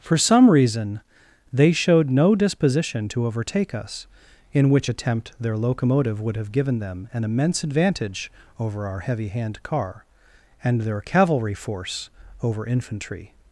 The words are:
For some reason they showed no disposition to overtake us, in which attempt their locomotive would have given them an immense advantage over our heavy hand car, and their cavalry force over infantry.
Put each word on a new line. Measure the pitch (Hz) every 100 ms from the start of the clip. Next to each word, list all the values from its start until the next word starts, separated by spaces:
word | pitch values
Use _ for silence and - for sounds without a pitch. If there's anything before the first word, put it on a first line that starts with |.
For | - 160
some | - 233 254
reason | 151 127 110 104 107 _ _ _ _ _
they | 123 156
showed | 165 - 165 147
no | 131 175
disposition | 214 202 - 143 135 170 117 104
to | 123 120
overtake | 113 113 202 196
us, | 110 104 - - _ _ _ _
in | 143 135
which | 139 127
attempt | 117 - 113 - -
their | 117 110
locomotive | 117 127 123 135 120 107
would | 110 110
have | 104
given | 127 139 120
them | 98 90 104
an | 120
immense | 107 117 156 175
advantage | 160 143 190 - 107 95 - - - -
over | 113 104 101
our | 95
heavy | 113 113 107
hand | 113 113 101
car, | - 151 95 - _ _ _ _ _ _
and | 123 120
their | 110 104
cavalry | - 175 185 143 110
force | 98 - 98 90 - - - - -
over | 117 110 110
infantry. | 123 - 104 - 90 98 _ _